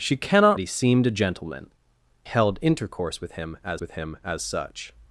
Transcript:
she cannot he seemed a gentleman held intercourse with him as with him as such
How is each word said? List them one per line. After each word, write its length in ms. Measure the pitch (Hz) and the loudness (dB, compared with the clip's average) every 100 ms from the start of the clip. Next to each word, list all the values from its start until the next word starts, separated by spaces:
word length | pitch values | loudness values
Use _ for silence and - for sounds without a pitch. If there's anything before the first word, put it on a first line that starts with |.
she 160 | - 135 | -2 -2
cannot 420 | - 202 208 196 | 2 6 6 4
he 80 | 92 | -4
seemed 400 | - 127 123 123 | 0 4 6 4
a 40 | |
gentleman 600 | 104 95 87 82 67 - _ _ _ _ _ | 2 0 0 -10 -12 -14 _ _ _ _ _
held 360 | - 120 104 95 | -4 2 2 2
intercourse 580 | - - 104 - 85 - | 0 0 -2 -4 -6 -6
with 120 | 87 | -10
him 260 | - 82 80 90 | -8 -10 -10 -8
as 160 | 85 | -8
with 120 | 85 | -8
him 260 | - 80 76 87 | -8 -8 -8 -8
as 160 | 82 | -6
such 520 | - 87 71 - - - - | -4 -6 -6 -12 -16 -18 -20